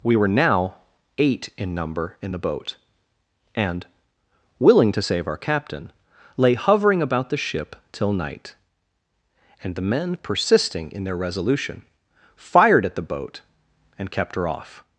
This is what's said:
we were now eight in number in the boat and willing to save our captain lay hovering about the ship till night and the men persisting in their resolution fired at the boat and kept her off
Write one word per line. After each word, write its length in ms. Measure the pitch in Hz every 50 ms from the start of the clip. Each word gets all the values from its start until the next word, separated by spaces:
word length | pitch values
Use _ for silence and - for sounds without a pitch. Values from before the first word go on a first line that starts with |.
| -
we 120 | 117 117
were 120 | 110 104
now 480 | 98 98 123 160 156 110 92 92 92 - _ _ _ _ _ _ _ _
eight 320 | - 147 143 120 - - - _
in 180 | - 104 90 87
number 420 | 87 82 80 80 85 82 90 - _
in 120 | - 98
the 60 | 92
boat 400 | 87 - 85 73 - - - - _ _ _ _ _ _ _ _ _ _ _ _ _ _ _ _
and 320 | 120 104 92 85 90 - _ _ _ _ _ _ _ _ _ _ _ _ _ _
willing 340 | _ 123 170 254 208 123 107 -
to 80 | 107
save 260 | 95 - 95 87 82
our 100 | 85 78
captain 540 | - - - 151 147 - - - 71 82 90 _ _ _ _ _ _ - - _
lay 160 | - 127 123 123
hovering 480 | 113 - 185 208 208 202 208 196 175
about 280 | 156 131 139 123 127 -
the 80 | -
ship 380 | - - - - 82 76 _ - - _ _
till 220 | - - 101 101 101
night 420 | 92 80 71 65 - _ - - _ _ _ _ _ _ _ _ _ _ _ _ _ _ _ _ _ _ _ _ _
and 140 | - 98 87
the 60 | 92
men 340 | 92 98 113 143 175 180 180
persisting 760 | - - - 101 - - - 220 220 - - - 85 80 76
in 120 | - 101 98
their 140 | 95 92
resolution 680 | 87 92 90 87 95 87 110 135 120 - - - - _ _ _ _ _ _ _ _ _ _ _
fired 500 | _ - - - 175 196 233 196 127 95
at 100 | 92 -
the 60 | -
boat 400 | 85 - 73 71 69 - - - _ _ _ _ _ _ _ _ _ _ _
and 120 | - 113 92
kept 260 | - 101 90 - -
her 120 | 95 90
off 360 | 82 73 - - - - - _ _ _